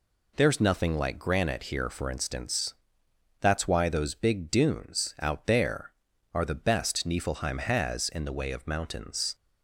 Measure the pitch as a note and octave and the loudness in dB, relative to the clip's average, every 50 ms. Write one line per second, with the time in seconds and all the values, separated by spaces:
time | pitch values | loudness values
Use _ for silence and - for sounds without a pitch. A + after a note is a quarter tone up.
0 | _ _ _ _ _ _ _ - C#3 D3+ C3+ - A2 G2 F2+ - F2+ E2 D#2+ D2+ | _ _ _ _ _ _ _ 4 4 4 6 6 4 4 4 4 2 2 2 2
1 | C#2 C2 A1+ - - F2 F2+ F#2+ F#2 D#2 C2 A#1+ - - D2 C2+ B1 A#1+ - - | 0 -2 -4 -4 0 2 2 2 2 0 -2 -4 -6 -6 -4 -2 -2 -4 -4 -6
2 | C2+ C2 C2 C2 - - C2 B1 A#1+ A1+ - - - - - _ _ _ _ _ | -6 -4 -4 -4 -6 -6 -6 -8 -6 -4 -4 -4 -4 -4 -8 _ _ _ _ _
3 | _ _ _ _ _ _ _ _ - G2+ G2 - - - F2+ E2+ F2 F2 G2+ D#2+ | _ _ _ _ _ _ _ _ 4 4 4 4 2 2 4 4 4 4 2 0
4 | D2+ C#2+ - _ - A2+ A2 G2 E2+ D#2+ - A2 D3 D3+ G#2+ - - - - - | 0 -2 -4 _ 0 0 2 0 -2 0 2 4 4 4 0 -2 -8 -8 -6 -6
5 | - - - - - D2+ D2+ D2 _ - A2+ A#2+ - A#2 - - - - _ _ | -6 -6 -6 -4 -2 -2 -2 -2 _ 2 4 4 4 0 -2 -6 -10 -16 _ _
6 | _ _ _ _ _ _ - E2+ E2+ E2 D2+ C#2+ _ A2+ A2+ F2+ - - - - | _ _ _ _ _ _ -2 -2 0 0 -2 0 _ 2 2 2 0 -2 -2 -2
7 | - E2+ E2+ F2 - - D#2 - - - C2 - - - A#2+ A#2+ D#2 A#1+ A#1+ A#1+ | 0 0 0 0 0 -2 -4 -2 -2 -4 -4 -4 -2 0 0 0 0 -2 -4 -4
8 | - - - E2+ D2 C#2+ C2+ C#2 C2+ C2+ C2 B1+ - - D2+ D#2+ D#2+ - - A1+ | -6 -4 -4 -4 -4 -4 -4 -4 -4 -4 -6 -6 -4 -4 -4 -4 -4 -6 -8 -10
9 | G#1+ - - - - - - _ _ _ _ _ | -10 -10 -6 -4 -4 -4 -6 _ _ _ _ _